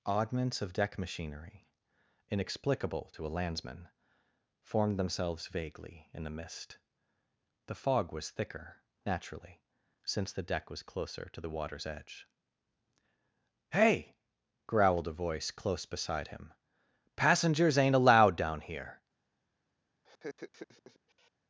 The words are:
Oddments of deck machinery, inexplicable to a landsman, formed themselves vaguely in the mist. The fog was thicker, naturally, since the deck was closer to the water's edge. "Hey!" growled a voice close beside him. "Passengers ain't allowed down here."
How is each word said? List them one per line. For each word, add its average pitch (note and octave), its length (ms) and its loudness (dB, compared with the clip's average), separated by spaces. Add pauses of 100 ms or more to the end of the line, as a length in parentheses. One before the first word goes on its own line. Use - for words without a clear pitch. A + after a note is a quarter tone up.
Oddments A2+ 560 0
of F#2 100 -8
deck G2+ 240 0
machinery, D#2+ 680 -8 (600)
inexplicable F#2+ 840 -2
to D#2 160 -8
a D#2 80 -4
landsman, E2+ 540 -6 (720)
formed G#2 360 0
themselves F2 500 -2
vaguely E2 680 -10
in D#2+ 100 -8
the D2+ 80 -6
mist. - 460 -12 (920)
The G#2 80 -8
fog G#2+ 380 0
was D#2+ 160 -6
thicker, - 480 -8 (280)
naturally, F2 540 -6 (460)
since - 260 -2
the F#2+ 120 -6
deck E2+ 260 -4
was - 140 -12
closer - 500 -8
to - 80 -12
the E2 80 -8
water's D2+ 360 -6
edge. - 440 -12 (1400)
"Hey!" F#3 420 4 (520)
growled F#2 420 6
a - 20 -6
voice D#2+ 400 -4
close - 340 -4
beside - 440 -6
him. - 240 -16 (640)
"Passengers D#3 600 4
ain't C3+ 180 6
allowed A2+ 420 8
down D#2+ 240 -2
here." C#2+ 420 -10 (2500)